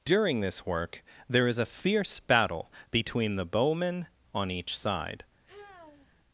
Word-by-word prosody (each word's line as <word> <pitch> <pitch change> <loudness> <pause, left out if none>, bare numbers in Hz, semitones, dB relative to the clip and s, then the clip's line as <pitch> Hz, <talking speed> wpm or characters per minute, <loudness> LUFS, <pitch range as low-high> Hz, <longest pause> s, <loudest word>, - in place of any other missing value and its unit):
During 185 - +3
this 95 -2 -2
work 85 -2 -4 0.3
there 125 -1 +5
is 120 0 +1
a 120 - +2
fierce 195 - 0
battle - - +3 0.2
between 115 -2 +1
the 95 -1 -3
bowmen 175 - 0 0.3
on 100 -2 -2
each 90 -1 -3
side. - - -3
120 Hz, 135 wpm, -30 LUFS, -, 0.3 s, there